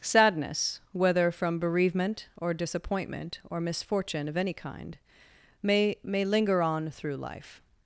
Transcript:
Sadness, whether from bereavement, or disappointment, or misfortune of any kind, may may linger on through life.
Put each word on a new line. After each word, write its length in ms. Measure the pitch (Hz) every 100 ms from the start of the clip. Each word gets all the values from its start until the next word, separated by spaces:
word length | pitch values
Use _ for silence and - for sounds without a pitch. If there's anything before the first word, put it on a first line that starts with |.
Sadness, 760 | - 226 220 170 143 - - - _
whether 360 | 180 185 180 175
from 300 | 170 175 170
bereavement, 680 | 170 170 180 180 185 220 -
or 200 | - 170
disappointment, 840 | 170 170 170 - 196 - 131 160 - -
or 100 | 170
misfortune 640 | 170 165 - 202 185 156 147
of 80 |
any 180 | 160 190
kind, 440 | - 135 - - 139 _ _ - _ _ _
may 340 | 202 208 208 -
may 220 | - 196
linger 340 | 196 214 208 185
on 260 | 165 156 156
through 280 | - 156 135
life. 440 | 131 - - - _ _